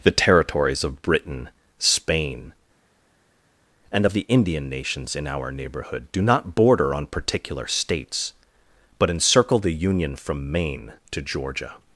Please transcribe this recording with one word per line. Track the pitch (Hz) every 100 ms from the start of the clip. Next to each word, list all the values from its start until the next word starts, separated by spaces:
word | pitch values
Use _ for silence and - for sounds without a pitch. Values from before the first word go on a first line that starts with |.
The | 95
territories | - - 87 78 76 69 69
of | 76 67
Britain, | - 80 - 67 - _ _ _
Spain, | - - - 82 73 62 64 _ _ _ _ _ _ _ _ _ _ _ _ _ _
and | 101
of | 101
the | 101 -
Indian | 127 92 78 69
nations | 65 67 69 64 71
in | 71
our | 69 65
neighborhood | 67 65 62 - 62 65
do | 95
not | 107 127 - 87
border | 117 127 69
on | 71 73
particular | - - - - 67 60
States, | - - 85 - - - _ _ _ _ _ _ _
but | 90
encircle | 85 - 131 117 120
the | 95
Union | 80 92 95 76 69
from | - 73 69
Maine | 85 80 64 55 - _
to | -
Georgia. | 69 71 67 - 60 - _